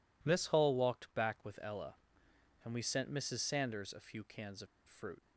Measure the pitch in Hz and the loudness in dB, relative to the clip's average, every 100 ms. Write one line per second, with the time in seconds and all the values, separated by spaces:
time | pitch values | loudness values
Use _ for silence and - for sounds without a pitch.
0 | _ _ 147 180 - 156 147 127 123 120 | _ _ 2 2 6 6 6 6 2 2
1 | - - 110 107 107 - 104 104 73 - | -6 0 0 0 -10 -8 -6 -6 -8 -12
2 | _ _ _ _ _ _ 117 117 113 135 | _ _ _ _ _ _ -6 -4 0 -2
3 | - 143 - 123 - 143 131 107 98 - | 0 -2 -2 -2 0 0 0 -2 -6 -10
4 | - 113 104 - 104 98 104 _ - - | -10 -10 -10 -10 -10 -10 -14 _ -20 -10
5 | 104 85 _ | -10 -10 _